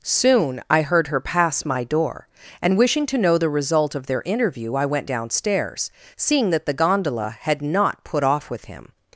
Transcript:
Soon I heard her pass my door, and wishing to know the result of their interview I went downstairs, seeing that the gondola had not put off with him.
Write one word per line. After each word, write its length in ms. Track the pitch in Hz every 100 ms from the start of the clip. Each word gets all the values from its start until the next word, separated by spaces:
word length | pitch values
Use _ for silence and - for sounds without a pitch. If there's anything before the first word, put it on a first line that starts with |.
Soon 580 | - - 262 254 147 127 -
I 120 | 160
heard 260 | 147 175 147
her 120 | 135
pass 440 | - 175 170 143
my 200 | 151 127
door, 440 | 123 156 147 - - _ - -
and 160 | 185 190
wishing 280 | 247 302 294
to 100 | 269
know 200 | 180 170
the 120 | 160
result 440 | 147 139 160 151
of 140 | 139 131
their 160 | 127
interview 520 | - 233 220 127 113
I 100 | 135
went 220 | 143 143
downstairs, 880 | - 120 117 - 214 196 104 - - _ -
seeing 360 | - - 294 208
that 140 | 160
the 80 | -
gondola 580 | 135 165 196 170 117 107 107
had 200 | - 147
not 420 | 147 180 180 -
put 200 | - 151
off 280 | 135 143 -
with 140 | 120
him. 280 | - 80 55 _ _